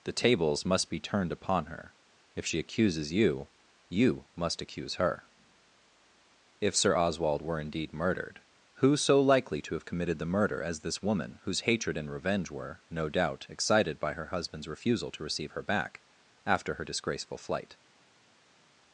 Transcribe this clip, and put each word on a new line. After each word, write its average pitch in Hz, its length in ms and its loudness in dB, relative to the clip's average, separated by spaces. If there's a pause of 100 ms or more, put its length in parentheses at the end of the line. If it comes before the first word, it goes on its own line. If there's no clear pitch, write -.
"The - 80 -4
tables 80 540 4
must 92 240 2
be 85 100 -4
turned 92 320 0
upon 85 360 0
her. - 260 -14 (420)
If 90 100 -6
she - 120 -2
accuses 80 560 0
you, 80 360 2 (380)
you 87 380 2 (100)
must 85 260 -2
accuse - 340 -8
her. - 320 0 (1300)
If 101 160 0
Sir 92 200 4
Oswald 80 460 2
were 80 180 -2
indeed 78 340 -6
murdered, 82 480 -4 (340)
who 139 220 6
so 139 240 4
likely 135 420 4
to - 120 -6
have 78 100 -6
committed 85 320 -2
the 80 80 -4
murder 87 380 2
as 80 160 -4
this - 240 -6
woman 90 400 -2
whose 92 180 -4
hatred 113 360 0
and 73 140 -6
revenge 80 380 -2
were, 67 400 -10
no 82 200 -2
doubt, 76 380 0
excited 95 520 2
by 76 140 -2
her 78 140 -8
husband's 82 400 -6
refusal 78 440 -2
to - 120 -10
receive 76 280 -6
her - 120 -8
back, - 380 -4 (460)
after 92 280 2
her 80 100 -8
disgraceful - 520 -6
flight? - 380 -6 (1200)